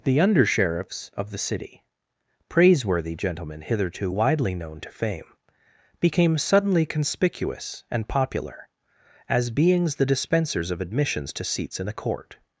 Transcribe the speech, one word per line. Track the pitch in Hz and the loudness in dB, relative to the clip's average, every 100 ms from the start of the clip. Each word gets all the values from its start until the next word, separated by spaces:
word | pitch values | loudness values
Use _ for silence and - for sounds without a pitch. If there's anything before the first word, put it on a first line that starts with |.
The | - 131 | 2 2
under | 190 190 | 4 4
sheriffs | 107 - 90 85 95 - - | 2 2 2 0 -6 -12 -12
of | - 104 | -8 -8
the | 98 | -6
City, | - 104 - - _ _ _ _ _ _ _ | -4 -6 -6 -16 _ _ _ _ _ _ _
praiseworthy | - 180 160 110 87 80 | 6 6 6 4 0 -2
gentlemen | 82 95 82 78 78 | -4 -4 -4 -8 -10
hitherto | - 110 92 - 95 | -4 -2 -2 -2 -4
widely | 98 117 151 107 | 0 0 2 0
known | 90 82 78 | -2 -6 -10
to | - | -16
fame, | - 113 87 - _ _ _ _ _ _ _ | -4 -4 -4 -12 _ _ _ _ _ _ _
became | 175 - 170 156 | 2 4 4 2
suddenly | - 202 202 180 156 | 4 4 4 2 0
conspicuous | 156 143 - 180 - 78 - - - _ | -2 -4 0 -2 0 -6 -6 -12 -14 _
and | 117 107 | -4 -2
popular, | 139 131 - 69 - - _ _ _ _ _ - | -2 0 -4 -6 -12 -20 _ _ _ _ _ -2
as | 127 120 | 0 0
beings | 117 170 180 170 - | 2 2 4 0 0
the | 135 | 0
dispensers | 135 - 165 160 92 87 | 0 0 0 0 -2 -4
of | 87 | -4
admissions | 90 117 147 - 69 | -2 0 0 -2 -6
to | - | -8
seats | - - 80 - | -6 -4 -6 -6
in | 95 | -6
the | |
court. | - 120 78 - - _ _ | -4 -6 -6 -8 -20 _ _